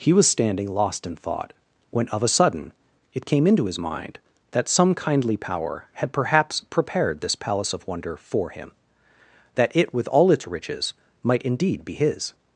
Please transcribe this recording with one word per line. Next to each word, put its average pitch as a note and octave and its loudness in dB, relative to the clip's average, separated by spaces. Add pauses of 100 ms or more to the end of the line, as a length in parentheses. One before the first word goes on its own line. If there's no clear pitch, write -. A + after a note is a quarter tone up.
He D#3 4
was F#3+ 8
standing G#2 0
lost G2 -2
in F2 -6
thought, - -6 (380)
when A#2 2
of G#2+ 0
a A#2 2
sudden F2 -2 (420)
it - -8
came D3+ 2
into G3+ 2
his F2+ -6
mind D#2+ -8 (320)
that - -2
some F#3 4
kindly C3 0
power D#2+ -6
had C3+ -6
perhaps D3+ 0
prepared G#2 -2
this F2 -4
palace G2+ -2
of F2+ -10
wonder E2 -6
for F#2 -4
him, D#2 -14 (840)
that - 2
it E3 2
with A#2+ 0
all F3 6
its - 2
riches - -6 (300)
might B2 2
indeed B2+ -2
be F2 -10
his. - -2 (200)